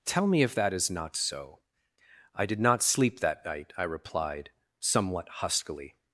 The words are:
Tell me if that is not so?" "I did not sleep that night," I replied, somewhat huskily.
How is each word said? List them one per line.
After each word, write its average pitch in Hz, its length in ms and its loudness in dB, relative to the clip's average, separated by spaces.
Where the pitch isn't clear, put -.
Tell 190 220 2
me 175 160 6
if 120 120 2
that 101 180 2
is 92 160 0
not 85 260 -6
so?" 71 440 -6
"I 101 120 0
did 104 140 -2
not 120 220 4
sleep - 380 2
that 78 240 0
night," 76 340 -8
I 92 60 -2
replied, 78 680 -4
somewhat 95 480 0
huskily. - 680 -6